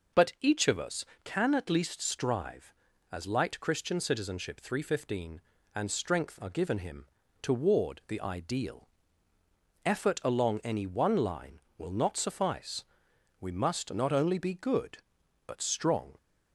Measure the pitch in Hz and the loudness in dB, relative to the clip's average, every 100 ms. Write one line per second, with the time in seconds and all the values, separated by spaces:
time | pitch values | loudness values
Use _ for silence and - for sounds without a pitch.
0 | _ - 175 - - 302 - 92 69 - | _ 4 4 4 2 4 4 2 -2 -8
1 | - - - 196 247 190 - 170 175 - | -10 -14 -4 2 4 2 2 0 0 -4
2 | - - 123 113 65 64 - _ _ _ | -6 0 0 0 -2 -12 -20 _ _ _
3 | _ 85 90 113 160 - - 156 - 175 | _ -8 0 0 0 -2 -2 -2 -2 -4
4 | - 120 98 92 - - - 131 151 147 | 0 0 0 -6 -8 -12 -6 -6 -2 -4
5 | - 98 82 82 _ _ _ 104 104 - | -2 -6 -6 -12 _ _ _ -6 -4 -4
6 | - 175 151 - - - 185 107 90 71 | 0 0 0 -8 -6 -4 -2 -2 -4 -12
7 | - _ _ _ - 123 165 190 82 67 | -16 _ _ _ -2 2 4 2 0 -6
8 | - 107 - 87 85 127 95 58 _ _ | -8 -6 -4 -6 -4 -4 -4 -8 _ _
9 | _ _ _ _ _ _ _ _ 175 208 | _ _ _ _ _ _ _ _ -2 2
10 | 202 175 131 123 120 107 117 110 95 95 | 2 2 2 4 4 2 -2 -2 -2 2
11 | 170 220 101 76 65 - _ - 85 98 | 2 4 2 -2 -10 -20 _ -12 -6 0
12 | 160 - - - 190 107 - - - _ | 0 0 -4 0 -2 -2 -8 -10 -12 _
13 | _ _ _ _ 92 87 143 175 - 95 | _ _ _ _ -6 0 0 -2 -4 -2
14 | 135 143 160 180 180 180 262 254 - - | 2 2 2 0 -2 -4 0 0 -2 -16
15 | _ _ _ _ - - - - 160 117 | _ _ _ _ -16 -6 -4 0 0 0
16 | 69 71 _ _ _ | -2 -20 _ _ _